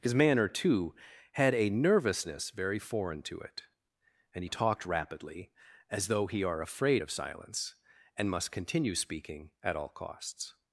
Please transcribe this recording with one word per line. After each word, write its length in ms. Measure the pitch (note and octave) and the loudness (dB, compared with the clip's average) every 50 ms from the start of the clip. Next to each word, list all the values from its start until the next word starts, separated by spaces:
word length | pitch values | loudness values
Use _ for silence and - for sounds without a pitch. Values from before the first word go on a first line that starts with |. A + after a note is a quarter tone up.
His 140 | - A#2+ A#2+ | 0 2 6
manner, 320 | C3 D3+ D3+ C#3 A#2+ G#2+ | 6 6 8 6 6 4
too, 480 | F#2+ - - - F#3 C3 G2 F2 D#2 - - - - - - - _ - | 2 0 2 4 4 4 4 2 -2 -6 -12 -20 -20 -20 -20 -20 _ 0
had 200 | - C#3 C3+ B2 | 4 4 4 6
a 160 | A#2 G#2+ G#2 | 4 2 4
nervousness 800 | G2+ A2+ C#3 F3+ G#3+ G#3 C3+ G#2 F2+ - - E2+ D2+ - - - | 4 4 4 4 4 4 4 2 0 0 -4 -6 -8 -8 -10 -10
very 280 | - - F#2 F#2+ G2+ G#2 | -6 -4 -2 -2 -2 -4
foreign 420 | - - - G#2+ F#2+ F2 D#2 D2 C#2 | -4 -4 -4 -2 -2 -2 -4 -6 -8
to 160 | - F2+ - | -10 -12 -12
it, 240 | - - _ - - _ _ _ _ _ _ _ _ _ _ _ _ _ - | -12 -14 _ -16 -18 _ _ _ _ _ _ _ _ _ _ _ _ _ -10
and 100 | F2+ F2+ | -10 -8
he 60 | F2 | -8
talked 360 | - - A2+ A2 G#2+ - - | -2 2 2 2 2 0 0
rapidly, 680 | F2+ F2 D#2+ D2+ - D#2+ - - D2+ D#2 F2 F2+ _ _ _ - - - - _ _ | 0 0 0 0 -2 -10 -12 -12 -12 -12 -12 -14 _ _ _ -20 -20 -20 -20 _ _
as 180 | G#2+ G2+ G2 | -2 -2 0
though 200 | G#2 A2+ G#2 G#2 | 2 2 0 0
he 160 | F#2 A2 G2+ F#2+ | 0 0 0 0
are 180 | F2+ E2+ D#2+ | 0 0 -2
afraid 420 | D#2+ - - - C#3 C#3+ C#3 G#2+ | -4 -8 -4 0 2 2 2 2
of 100 | - - | 0 -2
silence, 640 | - - C#2+ C#2 D2 - - - A2 - - - - _ _ _ _ - _ _ _ | -6 -6 -6 -8 -8 -12 -14 -10 -8 -8 -8 -8 -12 _ _ _ _ -20 _ _ _
and 140 | - G2+ G2+ | -2 -2 0
must 220 | F#2 F2 - - | 0 -2 -4 -4
continue 420 | - G2+ F2+ - - E3 D3+ A2 F2 | -6 -6 -6 -2 -2 0 0 0 -2
speaking 560 | - - _ F2 D#2 - - D#2 D2 D2+ D#2 _ _ | -4 -4 _ -8 -10 -10 -12 -14 -14 -14 -18 _ _
at 140 | - F#2+ E2+ | -6 -4 -4
all 120 | D2+ D2 D2 | -4 -6 -8
costs. 680 | _ - - D#2+ - - - - - - - - - _ _ _ | _ -10 -10 -10 -10 -12 -12 -14 -12 -12 -14 -14 -14 _ _ _